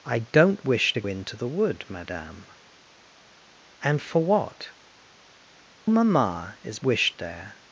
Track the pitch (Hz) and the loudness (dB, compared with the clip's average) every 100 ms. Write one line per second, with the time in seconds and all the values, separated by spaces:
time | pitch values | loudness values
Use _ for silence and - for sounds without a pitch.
0 | - 120 110 151 180 196 135 117 - 120 | -2 -4 2 6 6 4 0 2 2 -2
1 | 101 95 95 110 123 165 214 - - 92 | -4 -6 -8 -8 -6 -2 -2 -2 -10 -12
2 | 87 87 80 82 - - - - - - | -8 -10 -10 -16 -20 -20 -20 -20 -20 -20
3 | - - - - - - - - 143 147 | -20 -20 -20 -20 -20 -20 -20 -4 0 0
4 | - 165 165 202 - - - - - - | 0 0 2 0 0 -10 -20 -20 -20 -20
5 | - - - - - - - - - 226 | -20 -20 -20 -20 -20 -20 -20 -6 2 4
6 | 226 165 107 85 85 - 117 107 131 113 | 4 4 2 -2 -10 -12 -12 -4 0 2
7 | - - 87 85 98 - - | 0 -2 -10 -10 -16 -18 -20